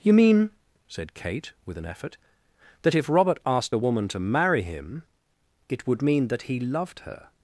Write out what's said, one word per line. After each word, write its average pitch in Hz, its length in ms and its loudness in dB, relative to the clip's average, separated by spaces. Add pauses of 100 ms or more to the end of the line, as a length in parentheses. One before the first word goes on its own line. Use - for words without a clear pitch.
"You 208 100 6
mean," 214 360 6 (380)
said - 260 -12
Kate - 400 -8 (100)
with 90 140 -12
an 85 80 -10
effort, - 320 -12 (640)
"that 160 140 2
if 151 160 0
Robert 175 360 2
asked 127 300 -2
a 113 60 0
woman 113 320 0
to 95 100 -8
marry 131 440 0
him, 85 420 -12 (640)
it - 180 -8
would 127 160 -2
mean 143 240 2
that 117 160 -6
he 127 160 -6
loved 139 420 -6
her." - 280 -16 (140)